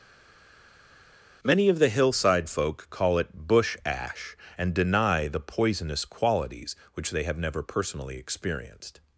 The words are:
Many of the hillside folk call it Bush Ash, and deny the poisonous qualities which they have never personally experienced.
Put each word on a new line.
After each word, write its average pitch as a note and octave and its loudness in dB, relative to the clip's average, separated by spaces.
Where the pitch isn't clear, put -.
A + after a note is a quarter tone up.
Many G3 4
of E3 2
the C#3+ 6
hillside G#2 4
folk D#2 -2
call F2+ 2
it D#2+ -4
Bush A2+ 4
Ash, B1+ -8
and F2+ -2
deny F#2 2
the D#2 -4
poisonous E2+ -2
qualities D2 -2
which - -8
they D#2 -4
have E2 -6
never D#2+ -4
personally C#2 -6
experienced. - -10